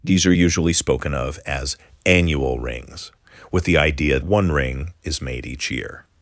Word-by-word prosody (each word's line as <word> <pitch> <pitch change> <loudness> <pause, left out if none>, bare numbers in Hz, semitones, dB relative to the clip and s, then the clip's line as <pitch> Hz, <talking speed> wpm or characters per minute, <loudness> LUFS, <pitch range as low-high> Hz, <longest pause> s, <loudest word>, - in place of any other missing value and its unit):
These 95 -1 +3
are 90 - +6
usually 85 -1 +3
spoken 70 -3 0
of 65 0 -5
as 70 +2 -4 0.3
"annual 75 -9 +3
rings," 60 - -10 0.4
with 90 -1 0
the 85 -2 +4
idea 75 -2 +3
one 100 0 +2
ring 70 +2 -2
is 75 - -4
made 65 -2 -8
each - - -5
year. - - -8
75 Hz, 165 wpm, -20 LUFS, 65-90 Hz, 0.4 s, are